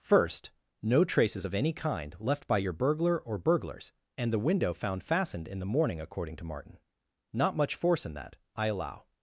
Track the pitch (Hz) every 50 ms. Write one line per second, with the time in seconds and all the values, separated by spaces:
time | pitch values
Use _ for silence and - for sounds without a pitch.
0 | _ - 202 190 87 82 - - - - _ _ _ _ _ _ - 110 120 147
1 | 180 175 - 147 120 104 - 98 98 92 92 98 127 160 160 - - 156 123 85
2 | 73 76 76 - 110 117 143 - - - 117 101 98 95 82 85 123 139 151 156
3 | 165 175 175 160 - 120 107 92 90 156 175 147 95 78 - - - - _ _
4 | _ _ _ - 123 117 110 104 110 151 190 185 117 90 87 - - 104 95 92
5 | - - 160 185 190 - - 87 80 - 98 95 92 98 113 147 160 123 87 80
6 | 78 - - - 87 76 80 78 82 82 76 73 - - - - _ _ _ _
7 | _ _ _ _ _ _ - 113 143 185 160 156 147 - - - - 175 175 -
8 | - 82 73 73 65 - - _ _ _ _ - 110 110 104 92 80 71 50 92
9 | - _ _ _